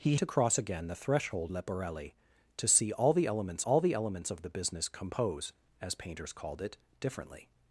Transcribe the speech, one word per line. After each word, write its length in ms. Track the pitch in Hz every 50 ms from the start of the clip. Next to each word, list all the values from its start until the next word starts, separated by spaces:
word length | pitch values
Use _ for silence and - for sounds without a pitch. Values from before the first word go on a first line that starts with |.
He 140 | - 151 147
to 120 | 143 -
cross 340 | - - 143 120 117 - -
again 260 | 107 - 95 82 85
the 80 | 85 87
threshold 580 | - - - 139 151 - - - 90 82 87
Leporelli 640 | 92 90 - - 95 92 95 87 80 78 73 - _ _ _ _ _ _ _ _ _
to 140 | - - 110
see 240 | - - 117 107
all 200 | - - 120 143
the 140 | 160 180 170
elements 380 | 113 104 107 101 92 85 82
all 200 | - 113 131 160
the 140 | 170 180 143
elements 380 | 107 110 107 95 87 85 -
of 100 | 101 85
the 80 | - 87
business 400 | - 98 87 - - 82 82 -
compose, 640 | - - 101 90 - - 120 101 80 71 - - _ _ _ _ _ _
as 120 | - 90 -
painters 380 | - - 92 80 80 78 -
called 300 | - - - 78 73 73
it, 160 | 95 107 - _ _ _ _ _
differently. 520 | - 131 - - - - - - - _ _ _ _ _